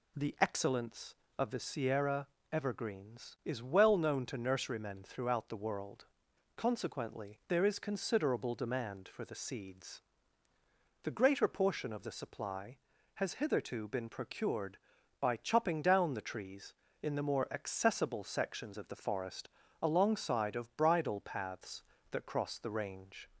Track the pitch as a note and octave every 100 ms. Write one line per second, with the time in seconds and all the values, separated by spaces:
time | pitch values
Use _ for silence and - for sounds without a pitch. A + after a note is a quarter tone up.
0 | _ C#3+ C#3+ - D3 - D3 B2+ A#2 -
1 | - - _ - B2 A#2+ - D3 C3 C3+
2 | C#3+ C#3 C#3 _ _ D#3+ C3+ G#2+ A2+ F#2+
3 | G2+ A#2 - - G3+ C3 B2+ E3 A3 G3
4 | D#3 C#3 C3 B2+ A#2+ C3 - A2+ G#2+ G2
5 | F#2+ - B2 A#2+ - G#2+ G#2+ G2+ G2+ G2+
6 | - _ _ _ _ - A#3+ A#3+ D#3+ -
7 | A2+ A2+ G#2 G#2 _ F3 G3+ G3+ - G3+
8 | - A3 D3+ A#2+ A#2+ A#2+ A#2+ B2+ A2+ F#2+
9 | F#2 - A#2 A#2+ - B2 F#2+ F#2 F2+ -
10 | _ _ _ _ _ _ _ _ _ _
11 | - B2 B3+ C4+ G3+ - F#3+ - A#2+ G#2+
12 | A#2 - - - G#2+ F#2+ G#2 C3+ _ _
13 | _ - F#3+ - D4 F#3 - A#2 G#2+ B2+
14 | A#2 - A#2+ - G#3+ A#2 G2 G2 _ _
15 | _ _ C3 A#2+ - A#3 - D#3 E3 F#3+
16 | E3+ A#2 - A#2 F#2+ G2 - _ _ _
17 | D#3 C#3+ D3 C#3 - - - - A3 -
18 | C#3+ A2+ G2 - - - A2+ G2+ G2 -
19 | - G2 F#2 - - _ _ _ D#3 E3
20 | G#3 G#3+ - A#2+ G#2 A#2 A#2+ - D#3 E3+
21 | C3 G2+ - A2+ F#2+ F#2 - - _ _
22 | _ C3+ - C3+ G2+ - A#2 G#2+ G2+ F#2+
23 | F#2+ - - -